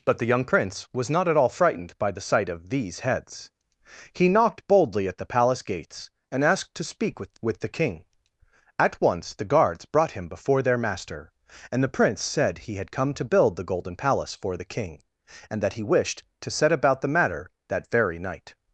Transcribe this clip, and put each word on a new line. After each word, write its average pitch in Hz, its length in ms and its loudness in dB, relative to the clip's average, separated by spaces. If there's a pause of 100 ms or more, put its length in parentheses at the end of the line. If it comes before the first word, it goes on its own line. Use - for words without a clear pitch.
But 123 140 2
the 123 80 -2
young 123 200 2
Prince 123 480 -2
was 123 180 -4
not 175 160 2
at 156 100 4
all 135 100 6
frightened 101 520 0
by 104 100 0
the 98 160 -8
sight 104 240 2
of 87 220 -8
these 117 300 -4
heads. - 500 -4 (640)
He 180 200 4
knocked 220 340 2
boldly 113 400 4
at 90 120 -6
the 95 80 -8
palace 123 340 2
gates - 480 -10 (220)
and 131 120 0
asked 175 300 0
to - 100 -8
speak - 360 -6
with 98 100 -10 (100)
with 113 200 -2
the - 100 -6
King. 104 360 -4 (720)
At 170 200 0
once 98 360 0
the 107 100 -8
guards 98 400 2
brought 151 320 0
him 90 100 -8
before 135 360 0
their 123 160 2
master, 92 540 -6 (380)
and 127 120 2
the 131 120 -4
Prince 143 280 2
said 107 420 -2
he 104 120 -8
had 98 120 -8
come 135 240 -2
to 135 120 -6
build 123 320 4
the 92 120 -8
golden 90 260 -4
palace 110 380 -2
for 92 240 -6
the 87 80 -10
King, 87 380 -8 (480)
and 110 120 -2
that 98 120 0
he 110 100 -6
wished 135 400 0 (160)
to - 100 -8
set 151 220 2
about 135 300 2
the 143 120 -2
matter 92 360 -2 (180)
that 92 220 -4
very 101 280 2
night. 90 360 -10 (200)